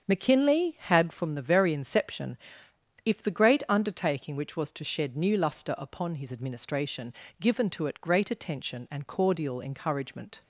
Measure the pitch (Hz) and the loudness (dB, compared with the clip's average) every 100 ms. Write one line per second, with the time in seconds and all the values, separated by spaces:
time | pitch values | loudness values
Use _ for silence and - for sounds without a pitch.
0 | - 196 - 262 285 302 349 - - 170 | 0 0 4 6 6 4 2 -4 4 4
1 | 170 - 160 147 127 180 185 147 135 220 | 4 -2 -4 -4 2 4 4 0 0 0
2 | - - 131 120 - - - _ _ _ | 0 -8 -8 -10 -16 -20 -20 _ _ _
3 | - 208 214 175 220 285 - 208 214 - | -2 0 -2 4 4 4 2 2 0 -2
4 | 170 143 - 139 147 - 147 - 151 - | -2 -2 -4 -6 -4 -4 -6 -6 -6 -4
5 | 143 127 180 214 156 - - - 139 - | -2 0 0 2 0 -2 -8 -8 -8 -6
6 | 175 156 131 120 131 120 - 143 143 - | -6 -6 -8 -8 -8 -8 -4 -4 -4 -6
7 | 120 - - _ 208 233 220 - 147 - | -10 -14 -20 _ 0 2 0 0 -4 -4
8 | 165 180 208 240 - 139 - 123 123 139 | 2 2 2 -4 -4 -6 -6 -10 -8 -10
9 | 143 - 190 160 147 127 139 135 160 139 | -6 0 2 2 -2 -4 -6 -4 -2 -2
10 | 131 - 202 - | -4 -10 -14 -16